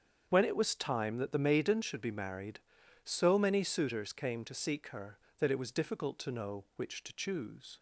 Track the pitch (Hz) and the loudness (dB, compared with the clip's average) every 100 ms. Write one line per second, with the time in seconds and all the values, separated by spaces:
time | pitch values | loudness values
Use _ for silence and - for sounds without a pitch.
0 | _ _ _ 180 233 - 220 - - 120 | _ _ _ 6 6 2 0 -2 -2 0
1 | 110 117 135 143 143 151 143 220 - 131 | 0 0 0 2 4 4 4 0 0 -4
2 | 117 107 95 95 101 104 _ _ - - | -4 -4 -6 -6 -8 -12 _ _ -20 -20
3 | - - 175 202 202 202 185 - 139 113 | -8 4 6 6 4 2 0 -2 0 -2
4 | 101 - 131 117 113 120 - 147 - 110 | -6 -4 -4 -4 -8 -6 -4 -4 -6 -10
5 | 101 - _ _ 143 131 127 - 156 220 | -12 -14 _ _ 0 0 0 -2 -2 -2
6 | 143 - - 120 101 101 - - - - | -4 -4 -6 -4 -4 -6 -10 -8 -8 -8
7 | - - - 185 110 113 - - | -12 -8 -4 -4 -6 -10 -18 -18